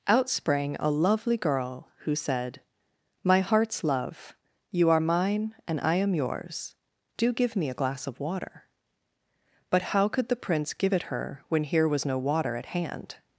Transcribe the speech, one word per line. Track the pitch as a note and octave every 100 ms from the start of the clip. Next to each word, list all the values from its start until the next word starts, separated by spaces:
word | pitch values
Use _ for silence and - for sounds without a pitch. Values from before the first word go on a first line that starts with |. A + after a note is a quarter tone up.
| -
out | A#3+ -
sprang | - - C#3+ C#3+ C#3+
a | D3+
lovely | D3 F3+ G#3+ A#3 A#3
girl, | E3 C3+ B2+ C3 - _
who | -
said: | D3 - B2+ B2 - _ _ _ _ _ _
"My | F#3 F#3
heart's | F#3 G#3+ A3+ -
love, | D#3 C3 C#3 - - - _ _ _
you | F3 E3
are | D#3+
mine | D#3+ E3+ G3 G#3 A3 - -
and | D#3
I | D#3
am | F3 G3+
yours; | E3+ B2+ - - - - _ _ _ _ -
do | A#3+
give | A#3+ B3
me | G3 C#3+
a |
glass | B2 C3 C3+ -
of | B2
water." | C#3+ F#3+ - - _ _ _ _ _ _ _ _ _ _ _
But | F3+ F3+
how | G3+ G#3
could | C4 A#3+
the |
prince | B3 - D#3 D3+
give | - F#3+
it | F#3
her | - B2 B2+ C3+ _
when | D#3
here | D3+ E3 D#3+
was | D3
no | C#3+ C3
water | C3 D#3+ C3+ A#2+
at | B2+
hand? | F3 E3+ - - - _